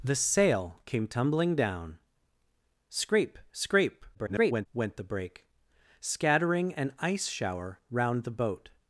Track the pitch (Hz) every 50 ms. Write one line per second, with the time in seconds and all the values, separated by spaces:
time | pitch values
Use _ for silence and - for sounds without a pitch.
0 | - 127 139 - - - - 196 202 185 123 98 90 87 - - _ - - 117
1 | 110 - - 120 127 147 151 156 170 175 170 143 120 104 92 87 82 80 80 -
2 | _ _ _ _ _ _ _ _ _ _ _ _ _ _ _ _ _ _ - -
3 | - - 208 214 156 - - - - - - - - - - 196 185 117 - _
4 | - - - - 110 101 196 214 233 180 120 110 101 _ - 117 113 101 - -
5 | 98 92 107 98 92 90 _ - _ _ _ _ _ _ _ _ _ _ - _
6 | - - - - - 151 147 156 170 170 175 175 180 185 170 151 135 135 - -
7 | - 175 196 196 - - - - 117 95 92 90 90 92 90 _ _ _ 120 120
8 | 120 120 120 123 113 123 113 107 120 110 92 - _ - _ _ _